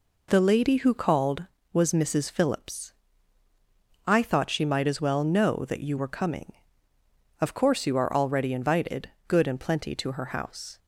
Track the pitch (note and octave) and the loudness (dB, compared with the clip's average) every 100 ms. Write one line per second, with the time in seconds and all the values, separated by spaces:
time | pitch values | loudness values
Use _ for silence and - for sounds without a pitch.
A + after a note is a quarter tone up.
0 | _ _ - F#3+ F#3 A3 B3 C4 C4 A3+ | _ _ 2 4 4 4 2 2 2 2
1 | - D3+ C3+ C#3 F3 _ _ E3+ E3+ E3 | 0 2 0 -4 -10 _ _ 0 2 2
2 | D3+ D3+ C#3+ - D#3 - - - - _ | 2 0 -2 0 0 0 -8 -14 -16 _
3 | _ _ _ _ _ _ _ _ _ _ | _ _ _ _ _ _ _ _ _ _
4 | - G#3+ A#3 D#3 C3 - D3+ C#3 C#3+ C#3+ | 2 2 2 0 0 -2 0 2 0 0
5 | D3 C#3 D3+ F#3+ G3+ - C3 - C#3+ C#3 | 0 0 2 2 2 0 -6 -6 -4 -4
6 | C3+ - F#3 G2 - - _ _ _ _ | -6 -4 -4 -4 -12 -20 _ _ _ _
7 | _ _ _ _ - - C4+ C4 - C3 | _ _ _ _ -6 0 0 2 0 0
8 | B2+ C#3+ C#3 C#3 C3 B2+ B2+ E3 - C3+ | 0 0 0 0 -2 -2 0 0 -2 -8
9 | - _ _ F3 C#3+ C3 - D#3+ D3 D3 | -10 _ _ 2 2 -2 -2 -4 -4 -8
10 | - C3 B2+ - - - - - | -6 -8 -6 -8 -8 -12 -16 -18